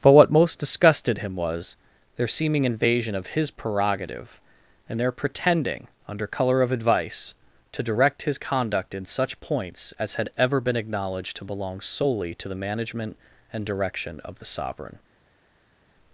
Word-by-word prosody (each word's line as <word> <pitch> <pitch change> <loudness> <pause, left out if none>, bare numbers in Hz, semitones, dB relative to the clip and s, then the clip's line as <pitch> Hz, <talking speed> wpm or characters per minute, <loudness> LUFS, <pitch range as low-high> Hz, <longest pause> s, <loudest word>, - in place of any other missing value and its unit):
But 140 - +10
what 150 0 +11
most 160 +2 +5
disgusted 145 - +5
him 100 -3 -6
was, 85 -1 -4 0.4
their 120 - 0
seeming 150 +2 +2
invasion 120 -2 +1
of 95 -1 -6
his 155 -2 -1
prerogative, 100 -2 -3 0.5
and 115 - -5
their 125 +1 +1
pretending, 145 +4 -1 0.2
under 105 0 -5
color 130 +2 +2
of 125 0 +2
advice, 115 -2 +1 0.4
to - - -4
direct 130 +6 +2
his 145 -3 -1
conduct 110 -10 -2
in 95 -1 -7
such - - -1
points - - -3
as - - -1
had - - -3
ever 125 +2 +3
been 125 0 -1
acknowledged 100 -4 -4
to - - -9
belong 95 -1 -7
solely 110 -8 0
to - - -6
the 95 - -7
management 110 +3 -5 0.4
and 110 -2 -6
direction 100 -3 -4
of - - -13
the - - -12
sovereign. - - -3
115 Hz, 155 wpm, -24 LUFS, 100-135 Hz, 0.5 s, what